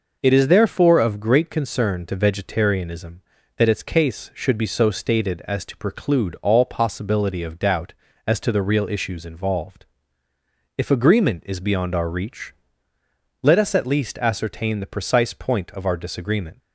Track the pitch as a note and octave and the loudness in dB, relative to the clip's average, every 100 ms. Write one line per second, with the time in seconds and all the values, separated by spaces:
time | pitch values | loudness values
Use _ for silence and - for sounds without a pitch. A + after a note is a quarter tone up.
0 | _ _ C3 C3+ C3+ F#3+ A3+ - F3 E3 | _ _ 4 4 6 4 4 4 4 6
1 | A#2 G#2 G#2+ C3+ E3 D#3+ C3+ - A2 F2+ | 4 0 2 2 2 -4 -4 -2 0 -2
2 | F2 F#2+ G#2 G2 - - G#2 F#2+ F2 E2 | -6 0 0 0 -6 0 0 0 -4 -8
3 | E2+ F2 _ _ _ _ A2+ G#2+ - E3 | -12 -18 _ _ _ _ 2 2 0 0
4 | D3 - - - - A2 A2 - A2 - | 0 -4 -16 -4 -2 0 -2 2 2 2
5 | - A2+ G2+ E2+ - G2+ - - G2+ - | -2 0 0 -6 -4 -6 -6 -8 -8 -6
6 | - C#3 F#2+ - - A#2 B2+ - A#2 - | -2 0 0 -2 2 2 2 0 -2 -2
7 | G2+ G#2+ G2+ F2+ E2 D#2+ G2+ F2 F2+ _ | -2 0 0 -2 -6 -2 0 0 -4 _
8 | _ _ - A2 - G#2 F#2+ G#2+ F#2+ G2 | _ _ -4 -2 0 0 0 0 0 -4
9 | - F2 E2 E2+ F#2+ F#2 D2+ _ _ _ | -6 -8 -10 -6 -2 -2 -4 _ _ _
10 | _ _ _ _ _ _ _ - - B2+ | _ _ _ _ _ _ _ -8 0 4
11 | B2+ A3+ E3 F2 - F#2 G2 F#2+ F2+ F2 | 4 4 2 -2 -6 -6 -2 0 0 -2
12 | E2+ F2 G#2 - - _ _ _ _ _ | -2 -4 -6 -10 -18 _ _ _ _ _
13 | _ _ _ _ C3+ F3+ G#3 F3 C3 D3 | _ _ _ _ 2 2 2 -2 0 -2
14 | B2 - A#2+ G#2+ A2 - A2 G#2+ G2 G#2 | -4 -2 -2 -2 -6 -4 -4 -4 -4 -8
15 | - B2 A#2+ - - A#2 F2+ G2 F#2 F2 | 0 0 0 -4 -2 -2 -4 -6 -4 -4
16 | - - F#2 G#2+ E2 F2+ _ | -6 -8 -4 -4 -6 -14 _